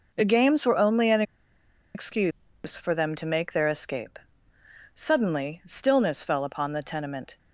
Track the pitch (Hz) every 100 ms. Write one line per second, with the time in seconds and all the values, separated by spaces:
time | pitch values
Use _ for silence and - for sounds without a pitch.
0 | _ - 208 233 262 302 254 - 208 226
1 | 226 220 214 _ _ _ _ _ _ -
2 | - - 185 - _ _ - - - 165
3 | 156 156 160 160 175 170 151 151 - 131
4 | 110 - _ _ _ _ _ - - -
5 | - 311 208 151 139 165 - - 269 269
6 | 196 143 - 143 139 - 143 147 139 156
7 | 147 135 - - _